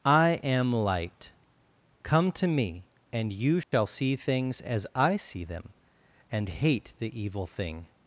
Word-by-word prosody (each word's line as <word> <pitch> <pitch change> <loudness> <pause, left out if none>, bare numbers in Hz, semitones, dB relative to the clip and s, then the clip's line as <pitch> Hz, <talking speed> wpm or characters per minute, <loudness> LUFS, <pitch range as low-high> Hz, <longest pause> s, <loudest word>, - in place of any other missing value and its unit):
I 160 +4 +7
am 130 -3 +2
light; 95 -6 -1 0.7
come 165 +4 +4
to 185 +1 0
me, 100 - -1 0.3
and 110 -2 -2
you 135 - +2
shall 110 -10 +2
see 135 +6 -1
things 130 -1 -1
as 110 -4 -3
I 155 +9 +5
see 95 - -6
them, 85 0 -11 0.6
and 105 -2 -2
hate 130 - 0
the 115 0 -6
evil 100 -2 -5
thing. 80 -2 -8
120 Hz, 150 wpm, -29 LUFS, 95-140 Hz, 0.7 s, I